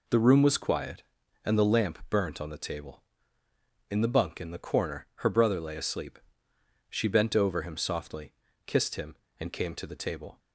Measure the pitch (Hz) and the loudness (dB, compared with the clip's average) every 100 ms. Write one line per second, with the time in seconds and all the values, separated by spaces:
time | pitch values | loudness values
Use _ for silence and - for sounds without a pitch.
0 | _ 120 117 139 143 143 - 147 135 - | _ 4 6 8 6 2 0 -2 -4 -12
1 | _ _ _ _ - 107 104 113 95 - | _ _ _ _ 0 4 4 4 2 -4
2 | - 107 87 - 78 76 - 73 71 - | -2 0 0 -6 -8 -8 -8 -8 -10 -18
3 | _ _ _ _ _ _ _ _ _ 104 | _ _ _ _ _ _ _ _ _ -2
4 | 120 123 87 - 85 85 - 123 85 71 | 2 2 0 -6 -10 -10 0 0 0 -6
5 | - _ 117 104 110 92 80 78 - 95 | -14 _ 2 4 4 2 -4 -6 -4 -4
6 | 73 - _ _ _ _ _ _ _ - | -8 -14 _ _ _ _ _ _ _ -4
7 | 107 107 107 110 101 85 80 85 - 85 | 2 2 2 2 0 -2 -6 -6 -4 -4
8 | - 78 76 _ _ _ - - - - | -6 -12 -12 _ _ _ -2 0 0 -4
9 | 76 - _ _ - - 87 80 80 82 | -10 -14 _ _ -10 -4 -6 -4 -10 -8
10 | - 78 78 - _ | -8 -8 -12 -18 _